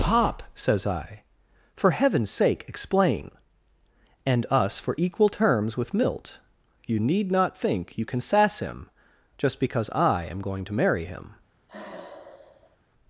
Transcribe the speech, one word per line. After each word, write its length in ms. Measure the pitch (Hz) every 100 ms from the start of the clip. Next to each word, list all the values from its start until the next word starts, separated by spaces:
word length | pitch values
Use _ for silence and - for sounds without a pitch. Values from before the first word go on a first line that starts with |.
"Pop!" 400 | - 233 185 - -
says 320 | - - 104 104
I. 340 | 87 78 104 _ _ _ _ _
"For 160 | - 190
heaven's 400 | 139 269 175 104
sake, 340 | - 190 92 -
explain. 640 | - - 190 185 95 - - _ _ _ _ _ _ _ _
And 220 | - 123 117
us 300 | 131 98 -
for 180 | -
equal 320 | - 180 - 208
terms 480 | - 208 117 107
with 180 | 117 117
Milt, 460 | 196 247 73 - - _ _ _ _ -
you 140 | 110
need 320 | 117 190 196
not 240 | 190 185 -
think 400 | - 98 87 -
you 80 |
can 160 | 117 123
sass 400 | - - 104 -
him 280 | 82 60 - _ _ _ _ -
just 220 | 139 -
because 300 | 127 120 107
I 380 | 131 165 95 82
am 120 | 95
going 240 | 98 98
to 100 | 95
marry 320 | 104 185 104
him!" 300 | 82 92 92 - _ _ _ - - - - - - - - _ _ _ _ _